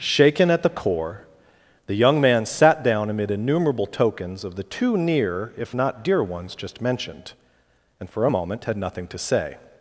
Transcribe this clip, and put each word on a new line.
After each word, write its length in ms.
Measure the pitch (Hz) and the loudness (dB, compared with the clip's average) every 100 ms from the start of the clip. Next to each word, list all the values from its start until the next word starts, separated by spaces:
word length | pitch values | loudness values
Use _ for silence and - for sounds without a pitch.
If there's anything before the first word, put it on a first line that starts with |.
Shaken 480 | - - 147 147 175 | -2 4 4 6 2
at 140 | 170 | 4
the 60 | 170 | 0
core, 580 | - 104 85 80 101 - _ _ _ _ _ | 0 -2 -2 -4 -10 -20 _ _ _ _ _
the 80 | - | -6
young 260 | 101 123 151 | 4 4 6
man 280 | 135 120 110 | 4 4 0
sat 360 | - 156 156 | 4 4 6
down 280 | 123 107 107 | 0 0 -2
amid 180 | 107 104 | -2 -2
innumerable 560 | 101 120 160 165 117 | -2 0 0 0 0
tokens 580 | 101 - 117 - 90 92 | -4 0 0 0 -10 -8
of 120 | 98 | -10
the 80 | 90 | -10
two 340 | 95 - 247 208 | -10 -4 0 0
near, 560 | 170 156 101 87 110 - | 0 0 0 -4 -8 -10
if 180 | 117 | -8
not 320 | 123 131 117 110 | -2 -2 -2 -2
dear, 180 | 190 | -2
ones 320 | 101 87 90 - | -2 -6 -10 -12
just 240 | 95 - | -14 -4
mentioned; 540 | 120 127 - 71 - - _ _ _ _ _ _ | -4 -2 -6 -14 -20 -20 _ _ _ _ _ _
and 100 | 92 | -10
for 140 | - | 0
a 80 | 120 | 2
moment 360 | 101 85 95 | 2 -2 -6
had 120 | - 104 | -4 -4
nothing 300 | 92 - 87 | -4 -6 -10
to 100 | 95 | -10
say. 400 | - 117 78 65 - _ | -2 -2 -2 -12 -20 _